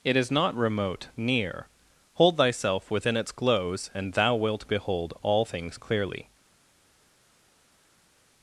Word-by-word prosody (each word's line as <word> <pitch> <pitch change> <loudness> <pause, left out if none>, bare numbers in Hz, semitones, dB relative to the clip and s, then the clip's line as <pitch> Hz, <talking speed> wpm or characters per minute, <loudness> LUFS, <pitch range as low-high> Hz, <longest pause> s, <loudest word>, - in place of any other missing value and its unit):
It 130 - +2
is 130 0 +2
not 145 +3 +2
remote 105 -6 -2
near. 115 -6 -1 0.5
Hold 170 0 +6
thyself 120 -8 +2
within 110 +2 0
its 115 -2 -2
glows 95 -7 0
and 95 -1 -6
thou 120 +6 +4
wilt 110 -2 -2
behold 95 -5 -3
all 105 +2 +2
things 85 -6 -8
clearly. 100 -5 -4
110 Hz, 120 wpm, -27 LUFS, 95-120 Hz, 0.5 s, Hold